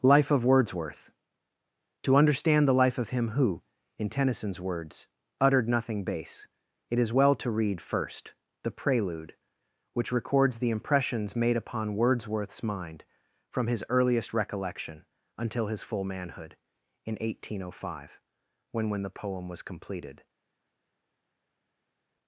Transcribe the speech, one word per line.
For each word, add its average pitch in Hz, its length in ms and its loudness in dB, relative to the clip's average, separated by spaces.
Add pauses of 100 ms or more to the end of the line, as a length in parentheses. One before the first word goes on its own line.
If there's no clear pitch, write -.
LIFE 139 280 6
OF 131 120 2
WORDSWORTH. 113 680 2 (880)
To 135 140 4
understand 151 520 4
the 131 60 4
life 127 240 4
of 120 120 -2
him 120 200 0
who, 107 320 0 (380)
in 104 100 -2
Tennyson's 120 500 -2
words, 87 460 -6 (340)
"uttered 131 300 4
nothing 113 340 0
base," 87 440 -6 (420)
it 120 80 0
is 113 160 2
well 135 240 4
to 127 160 -4
read 107 300 0
first - 520 -6 (300)
The 113 80 -4
Prelude, 92 640 -2 (600)
which 120 180 -2
records 127 460 2
the 117 120 0
impressions 113 640 0
made 120 220 2
upon 107 400 -4
Wordsworth's 110 680 0
mind 90 400 -6 (460)
from 120 180 -2
his 113 220 -2
earliest 123 440 2
recollection 95 720 -4 (320)
until 113 300 -2
his 107 160 -4
full 98 220 -4
manhood, 90 500 -8 (500)
in 110 140 -4
eighteen 110 420 -6
oh 90 120 -8
five, 78 480 -10 (500)
when 110 200 0
when 101 120 -2
the 98 80 -4
poem 92 380 -8
was 87 140 -8
completed. 80 600 -10 (2000)